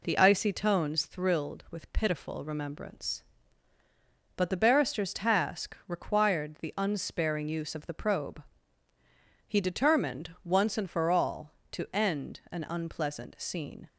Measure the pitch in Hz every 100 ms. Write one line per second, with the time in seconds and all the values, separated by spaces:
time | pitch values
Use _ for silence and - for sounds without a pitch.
0 | - - 196 202 208 - 214 196 151 156
1 | - - 185 165 143 - - 165 - -
2 | 220 170 - - 151 151 143 147 - -
3 | - - _ _ _ _ _ _ _ _
4 | _ _ _ - 180 180 220 277 269 -
5 | 190 - 220 202 147 160 - - - 175
6 | - 208 214 170 151 151 160 - 196 208
7 | - - 160 151 151 160 151 156 - -
8 | 214 180 139 - - _ _ _ _ _
9 | _ _ _ _ _ 208 180 175 285 311
10 | 147 123 175 - 170 185 208 - 196 170
11 | 165 180 131 78 - _ _ - - 202
12 | 214 151 131 143 - 170 - 170 165 -
13 | 151 147 - - - 175 147 - -